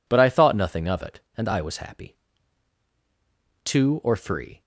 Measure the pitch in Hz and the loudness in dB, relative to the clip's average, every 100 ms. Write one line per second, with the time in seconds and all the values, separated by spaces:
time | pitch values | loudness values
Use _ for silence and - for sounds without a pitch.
0 | _ 123 131 - 151 110 92 82 82 90 | _ 4 4 6 4 4 -2 -4 -4 -4
1 | - - _ - 110 95 76 - - - | -6 -16 _ -8 -4 -4 -6 -10 -14 -16
2 | - _ _ _ _ _ _ _ _ _ | -20 _ _ _ _ _ _ _ _ _
3 | _ _ _ _ _ _ - 143 135 156 | _ _ _ _ _ _ -4 0 2 0
4 | 120 110 - 82 58 - | -2 -2 -4 -8 -8 -20